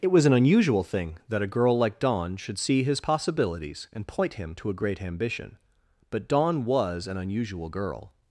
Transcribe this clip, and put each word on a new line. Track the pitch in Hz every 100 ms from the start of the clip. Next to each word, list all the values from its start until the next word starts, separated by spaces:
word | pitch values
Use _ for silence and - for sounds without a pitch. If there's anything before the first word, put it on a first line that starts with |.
It | 185
was | 185
an | 147
unusual | 127 131 214 180 101
thing | 90 98 85 82 -
that | 107
a | 101
girl | 120 123 120
like | 113 -
Dawn | 131 104 87
should | 95 - 101
see | - 135
his | 131 139
possibilities | - 156 - 160 104 82 73 78 -
and | - -
point | - 95
him | - 82
to | 82 107
a |
great | 90 107 95
ambition, | 95 85 117 - - 104 _ _ _ _ _
but | 113 107
Dawn | 143 165 160
was | 117 131 95 87 95
an | 95
unusual | 92 104 113 92 80
girl. | 90 98 60 53 _ _